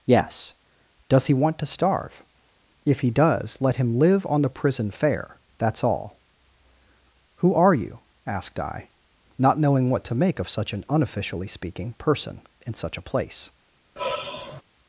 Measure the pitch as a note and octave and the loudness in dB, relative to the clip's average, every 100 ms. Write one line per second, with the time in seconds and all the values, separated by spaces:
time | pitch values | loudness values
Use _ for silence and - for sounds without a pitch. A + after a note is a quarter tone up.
0 | - A#2 - - - _ _ _ _ _ | 6 4 4 -6 -8 _ _ _ _ _
1 | _ C3+ - C3 D3+ D#3+ D3+ - F3+ F3 | _ 4 6 4 2 0 -6 0 0 0
2 | - - - _ _ _ _ _ - C3 | -4 -16 -20 _ _ _ _ _ 0 2
3 | B2 A#2 D#3+ A#2+ A2 - C3 B2+ B2 A#2 | 2 4 4 2 -4 -2 -2 0 0 4
4 | E3 G3 - D3 C#3 - C#3+ C3 G#2+ - | 4 4 0 0 0 0 -2 0 -4 0
5 | D3+ F#2+ - - _ _ A2+ - B2 G2 | -2 0 -8 -18 _ _ -2 0 -2 -2
6 | - - _ _ _ _ _ _ _ _ | -6 -16 _ _ _ _ _ _ _ _
7 | _ _ _ _ F3 E3 F#3 D3+ F2 - | _ _ _ _ 2 6 4 4 -2 -10
8 | _ _ - G2 - - D#2 - - _ | _ _ -8 -6 -6 -6 -8 -10 -14 _
9 | _ _ _ - C3+ C#3+ D3 C#3 B2+ B2 | _ _ _ 2 2 4 2 4 2 0
10 | - A#2 - F#2+ F#2 - G2+ G2+ - D3+ | -2 0 0 0 -4 -4 -4 -6 -2 0
11 | C#3+ G#2 - F2 F#2+ - F2+ - A#2 - | 0 -2 -6 -6 -8 -8 -8 -8 -10 -4
12 | - C#3+ - - _ _ - - E2 - | -2 0 -2 -12 _ _ -10 -8 -8 -10
13 | - C3 E2+ - - _ _ _ _ - | -6 -6 -4 -6 -8 _ _ _ _ -8
14 | - - - - - - _ _ | -6 -6 -8 -12 -14 -18 _ _